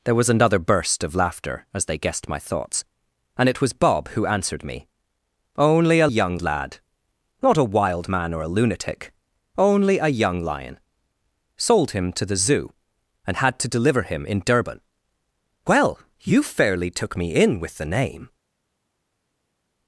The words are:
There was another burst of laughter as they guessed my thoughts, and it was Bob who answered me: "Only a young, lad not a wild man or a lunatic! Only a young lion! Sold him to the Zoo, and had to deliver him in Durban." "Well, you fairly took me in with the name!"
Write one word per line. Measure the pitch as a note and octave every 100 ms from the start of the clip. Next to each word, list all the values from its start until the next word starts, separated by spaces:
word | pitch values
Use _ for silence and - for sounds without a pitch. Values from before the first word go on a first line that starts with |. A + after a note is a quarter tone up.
There | -
was | A#2 A#2+
another | A2+ A#2 G2
burst | E2 G2 - -
of | D#2
laughter | F2+ F2 - - B1+ _
as | G2+
they | - D#2
guessed | F2+ - -
my | D2
thoughts, | - E2 - - - _ _ _ _ -
and | B2+
it | B2
was | C3
Bob | - E3 E2 -
who | -
answered | F#2+ G#2 - D2+
me: | C#2+ B1 _ _ _ _ _ _ _ -
"Only | D3 E3 E3 E3
a | D#3
young, | A2 F#2 F2
lad | E2+ D2 C2+ - _ _ _ _ _ _
not | C4+ D#3+
a | A#2+
wild | G#2 G2 F2 F2
man | F#2 E2+
or | E2
a | D#2+
lunatic! | F#2+ A#2+ F#2 - - - _ _ _ _ -
Only | G3 G3+ G3 G3
a | D#3
young | B2 G#2 F2+
lion! | E2 C#2+ B1+ C2 _ _ _ _ _ _ _
Sold | - - A3+ C#3
him | G#2 F#2
to | -
the | F#2+
Zoo, | G2 G#2 B2 B1 _ _ _ _ _
and | - F2+
had | C3 -
to | B2+
deliver | B2 B2+ B2+
him | - D#2
in | C#2+ G2+
Durban." | - A#2+ F#2+ A#1+ _ _ _ _ _ _ _ _ -
"Well, | A#3+ A3 C#2+ _ _
you | - A3+
fairly | D4 - A#2+ F2+ F2+
took | - A2 F2+
me | E2+ F2+
in | A3 F#2
with | D#2+ -
the | -
name!" | G2 B2+ - - _ _ _ _ _ _ _ _ _ _ _ _ _ _ _